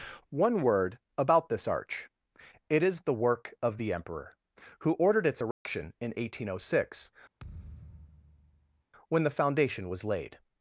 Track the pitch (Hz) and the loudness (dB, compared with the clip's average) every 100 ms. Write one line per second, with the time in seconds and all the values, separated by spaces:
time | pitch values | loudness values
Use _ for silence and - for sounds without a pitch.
0 | - - _ 143 214 220 127 98 92 113 | -16 -18 _ 2 2 4 4 4 2 -4
1 | _ - 131 165 - 110 113 78 - - | _ -2 4 4 4 -2 0 -2 -4 -12
2 | - _ _ _ - - _ 151 185 175 | -12 _ _ _ -20 -20 _ 2 2 0
3 | - 120 120 117 - - 120 110 110 87 | -4 2 2 0 -4 -4 -4 -2 -4 -4
4 | 82 80 - _ _ - - - 160 160 | -6 -10 -12 _ _ -20 -20 -4 -2 4
5 | 180 214 165 - 113 - - 92 78 - | 4 4 2 0 -6 -6 -8 -8 -8 -8
6 | 117 - 117 - 107 95 - 156 - - | -8 -6 -8 -6 -8 -6 0 0 0 -10
7 | - _ - _ - - - - - - | -16 _ -20 _ -14 -14 -16 -16 -18 -20
8 | - - - _ _ _ _ _ _ - | -20 -20 -20 _ _ _ _ _ _ -20
9 | _ 165 151 - 143 143 139 - 90 92 | _ 2 2 2 2 4 2 0 -6 -6
10 | 107 98 67 - _ _ | -2 -4 -4 -16 _ _